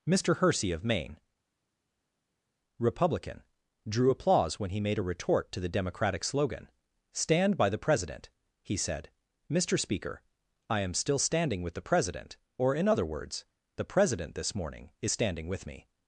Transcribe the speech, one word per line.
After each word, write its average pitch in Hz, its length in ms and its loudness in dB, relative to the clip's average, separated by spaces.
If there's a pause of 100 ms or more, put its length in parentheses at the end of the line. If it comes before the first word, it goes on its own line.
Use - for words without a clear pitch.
Mister 175 320 2
Hersey 151 360 2
of 82 120 -2
Maine, 107 360 -2 (1600)
Republican, - 640 0 (420)
drew 120 240 4
applause 123 520 2
when 95 80 -2
he 104 100 -2
made 104 180 2
a 107 40 0
retort 90 500 0
to - 80 -6
the 90 80 -4
Democratic 92 560 -2
slogan, 135 460 -4 (420)
"Stand 185 460 2
by 104 100 4
the 101 100 0
President." 90 520 -2 (340)
He 101 140 -2
said: 73 320 -4 (400)
"Mister 175 280 0
Speaker, - 440 -4 (480)
I 107 100 2
am 92 140 -2
still 139 260 0
'standing 143 420 0
with 87 120 -4
the - 80 -8
President,' 92 560 -2 (200)
or, 131 160 2
in 175 140 0
other 110 180 2
words, - 380 -8 (320)
the 104 80 -4
President 113 520 0
this 85 200 -6
morning 69 460 -8
is 110 100 -2
standing 85 380 -2
with - 200 -6
me." 67 220 -14 (200)